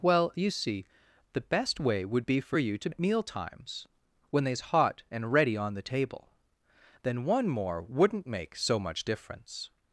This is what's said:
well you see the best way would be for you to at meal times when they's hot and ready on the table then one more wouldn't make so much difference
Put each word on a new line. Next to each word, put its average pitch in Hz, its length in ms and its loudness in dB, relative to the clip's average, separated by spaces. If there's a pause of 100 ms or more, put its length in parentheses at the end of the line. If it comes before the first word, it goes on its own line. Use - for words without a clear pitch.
well 175 340 4
you 190 140 0
see 104 380 -4 (460)
the 139 80 -2
best - 380 -2
way 107 260 2
would 117 200 0
be 135 160 2
for - 160 -2
you 110 220 0
to - 100 -4
at 156 100 -8
meal 214 240 2
times - 640 -10 (440)
when 143 140 2
they's 127 160 -2 (140)
hot 147 360 4
and 113 200 -4
ready 131 260 4
on 104 180 -2
the 98 80 -6
table - 460 -4 (720)
then 123 240 -2
one 226 220 2
more 92 340 0
wouldn't 170 440 0
make 101 300 -6
so 113 240 0
much 85 240 -4
difference - 680 -8 (240)